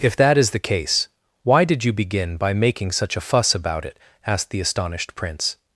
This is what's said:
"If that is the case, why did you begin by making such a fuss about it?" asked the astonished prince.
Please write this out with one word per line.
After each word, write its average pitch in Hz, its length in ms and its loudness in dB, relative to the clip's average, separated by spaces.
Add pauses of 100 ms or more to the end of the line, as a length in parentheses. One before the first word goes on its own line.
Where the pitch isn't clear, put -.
"If 120 140 2
that 143 200 6
is 135 140 4
the - 100 -4
case, - 500 -2 (340)
why 143 200 6
did 151 220 0
you 117 80 2
begin 95 440 -2
by 98 160 0
making 104 380 0
such - 240 -4
a 87 60 -4
fuss - 320 0
about 82 320 -4
it?" - 140 -14 (260)
asked 104 240 -2
the 101 100 -4
astonished 87 560 -4
prince. - 420 -6 (180)